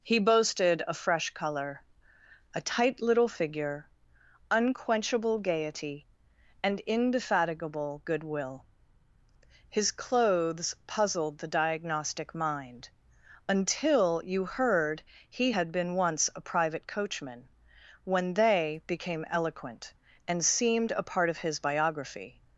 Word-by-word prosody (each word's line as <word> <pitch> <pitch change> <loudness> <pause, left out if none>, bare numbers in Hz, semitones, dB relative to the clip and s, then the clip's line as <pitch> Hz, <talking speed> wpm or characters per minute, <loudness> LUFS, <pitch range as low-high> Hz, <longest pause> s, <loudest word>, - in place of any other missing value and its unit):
He 230 - +4
boasted 205 -6 +5
a 170 - -3
fresh 170 0 +1
colour, 140 -3 -5 0.7
a - - -3
tight 240 +1 +1
little 235 +1 +5
figure, 150 -7 -4 0.6
unquenchable 225 0 +1
gaiety, 155 - -4 0.6
and 200 +1 +1
indefatigable 165 - 0
goodwill. 150 -5 -5 1.0
His 210 -2 +2
clothes 175 -9 +1
puzzled 175 -8 0
the 165 +1 -10
diagnostic 160 -1 -1
mind, 145 -7 -5 0.6
until 195 - +3
you 190 +1 -2
heard 165 - +1 0.3
he 250 0 +1
had 175 -8 0
been 180 0 -2
once 170 -5 +3
a 185 - -12
private 165 -2 -1
coachman, 130 - -6 0.6
when 180 -1 0
they 175 -8 +3
became 170 -2 -4
eloquent 160 -7 -4 0.4
and 175 -2 +1
seemed 230 +1 +4
a - - -2
part 175 -2 +1
of 165 - -4
his 155 -4 -3
biography. 145 - -2
170 Hz, 110 wpm, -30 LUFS, 155-205 Hz, 1.0 s, boasted